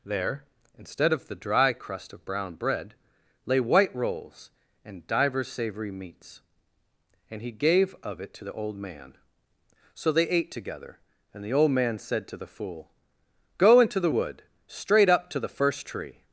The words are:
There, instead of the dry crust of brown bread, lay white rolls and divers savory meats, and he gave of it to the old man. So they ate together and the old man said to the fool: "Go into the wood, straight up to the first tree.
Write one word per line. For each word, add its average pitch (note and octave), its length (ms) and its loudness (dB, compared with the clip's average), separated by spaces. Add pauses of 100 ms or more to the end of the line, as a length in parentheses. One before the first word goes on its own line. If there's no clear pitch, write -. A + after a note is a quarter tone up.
There, G2+ 400 -4 (320)
instead D3+ 360 -2
of C#3+ 140 -6
the G2+ 80 -8
dry A#2 380 2
crust - 380 -10
of - 140 -18
brown F#2+ 300 -6
bread, G#2+ 400 -4 (500)
lay C3 140 2
white C#3 360 2
rolls F#2+ 540 -6 (340)
and G2 220 -14
divers B2+ 420 0
savory G#2+ 440 -6
meats, F#2+ 500 -14 (880)
and A2 120 -10
he A#2+ 100 -8
gave E3+ 500 2
of G2 180 -8
it G2 160 -10
to G#2+ 100 -14
the G2 80 -8
old G#2+ 240 -6
man. D2 380 -10 (760)
So - 180 -2
they E3 160 2
ate E3+ 240 0
together D#2+ 480 -10 (340)
and G#2 100 -10
the G#2+ 100 -4
old D3 180 4
man A#2+ 280 0
said A2 280 -4
to G2 100 -10
the F2 100 -10
fool: F2 440 -10 (680)
"Go A3+ 200 10
into A#3 200 4
the E3+ 120 2
wood, G2 340 -2 (260)
straight G#3 400 4
up F3+ 220 4
to C3 100 -4
the A2 80 -4
first - 360 -2
tree. D#2 360 -10 (120)